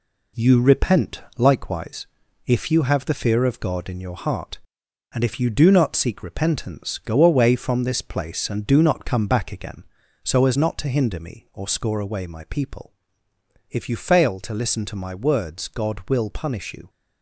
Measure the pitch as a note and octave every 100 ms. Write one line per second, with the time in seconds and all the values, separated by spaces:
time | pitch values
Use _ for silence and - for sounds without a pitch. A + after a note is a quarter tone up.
0 | _ _ _ A#2 A#2+ B2 B2+ C#3 - F#3
1 | G#2 - - - B2+ C3+ - F2 - -
2 | - _ _ _ - B2 - D#3+ C3 C#3+
3 | - C#3+ A#2+ A2+ B2+ - G2 F2+ F2+ F2+
4 | F#2 F2 D#3 G#2 - - - _ _ _
5 | _ A#2+ A2+ - B2 G#2+ E3+ G3 D3+ -
6 | C3 - F2+ - E3 D#3 - D#2+ - -
7 | - A#2 E3+ C#3 A#2 B2 - B2 B2 B2+
8 | - - D#2+ - - G#2 G#2+ C#3+ D#3+ -
9 | - A#2+ G2+ B2 - - D#2 D#2 - _
10 | _ _ - B2+ C3 B2+ D#3+ - C#3+ C#3
11 | B2 F2+ E2 - _ - G2 - A2+ G#2+
12 | G2+ G#2 F2 D#2+ D#2+ - C3+ - - _
13 | _ _ _ _ _ _ _ A#2+ - A#2
14 | - F3+ C#3 F#2+ - G#2+ A#2 A2+ G#2 G2+
15 | F#2 F#2 C3 C3+ E2+ D#2+ - - G#2+ G#2+
16 | - C3 G#2+ - D3+ A2+ - - D2 _
17 | _ _